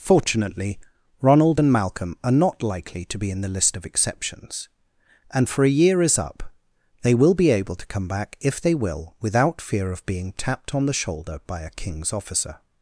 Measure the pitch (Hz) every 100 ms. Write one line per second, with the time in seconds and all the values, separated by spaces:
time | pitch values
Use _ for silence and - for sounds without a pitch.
0 | - 185 - 110 101 87 101 - - _
1 | _ _ 131 147 160 151 147 120 95 -
2 | 87 82 123 135 180 - 113 92 - -
3 | 85 101 101 95 98 95 - 95 - -
4 | - - - - - - - _ _ _
5 | _ _ _ 131 123 - 139 139 175 185
6 | 170 - 76 - - _ _ _ _ _
7 | 120 120 151 190 170 107 95 90 - 107
8 | 90 98 104 - 139 - 170 165 101 78
9 | 80 _ 107 113 151 - - 107 95 92
10 | - 90 92 - - 131 - 139 139 135
11 | - 78 - 76 - 87 80 - 98 78
12 | 80 104 - - - - _ _